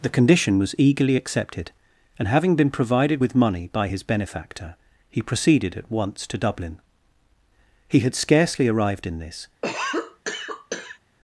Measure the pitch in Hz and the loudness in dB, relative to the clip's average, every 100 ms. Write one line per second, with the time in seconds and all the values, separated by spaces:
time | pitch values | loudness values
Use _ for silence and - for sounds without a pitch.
0 | - - 123 175 - 98 98 - 139 139 | 0 4 6 6 4 2 0 4 4 4
1 | 135 131 - - 104 - 85 _ _ _ | 2 0 -2 -4 -4 -10 -12 _ _ _
2 | _ - 98 143 180 156 143 - 117 123 | _ -6 0 2 2 4 2 0 0 2
3 | 147 151 127 127 117 90 87 110 101 95 | 0 0 2 4 2 0 -6 -4 -4 -4
4 | - 107 98 90 78 - 82 - _ _ | -2 -4 -2 -8 -12 -14 -14 -16 _ _
5 | _ - - 120 - 147 95 - - 110 | _ -8 -4 0 4 4 2 -6 -6 -4
6 | 98 - - 98 110 101 85 85 _ _ | -4 -6 -10 -4 -4 -4 -10 -12 _ _
7 | _ _ _ _ _ _ _ _ _ 147 | _ _ _ _ _ _ _ _ _ 2
8 | 120 - - 151 170 - 123 110 104 98 | 2 -2 2 4 4 0 0 2 0 -2
9 | 90 82 80 - - _ - - - - | -6 -8 -10 -14 -20 _ -8 -6 -6 -6
10 | - _ - - - - _ - - - | -8 _ -12 -10 -12 -14 _ -14 -14 -20
11 | _ _ _ | _ _ _